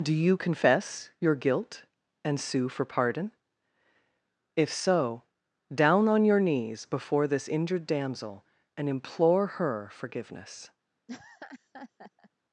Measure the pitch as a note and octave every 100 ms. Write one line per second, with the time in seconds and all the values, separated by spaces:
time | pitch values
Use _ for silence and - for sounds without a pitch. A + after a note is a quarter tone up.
0 | D#3 D#3 E3+ F#3 F3+ D#3+ C3+ C#3+ - -
1 | - _ E3 C#3+ C3+ C3+ A#3 - - _
2 | _ _ D3+ C#3+ - C3+ B2+ - C3 -
3 | B2 A#2+ G#3 _ _ _ _ _ _ _
4 | _ _ _ _ _ - D3+ - - F3
5 | B2 A#2 _ _ _ _ _ C3+ D3+ F#3
6 | G#3+ G#3+ G#3+ G3+ F#3 C#3 A2+ A2 - C#3
7 | - D3 D3 C#3 - D#3 E3 F#3 D#3+ D3
8 | C#3 B2+ A2 G2 _ _ _ - C#3+ C3
9 | - - E3 F#3 G3 - E3 A2 G2+ -
10 | B2+ A#2+ G#2+ F#2+ F#2 - - _ _ _
11 | - B3 A5 - D5 C#4 _ C4 C4 _
12 | F#3 _ G#3 _ _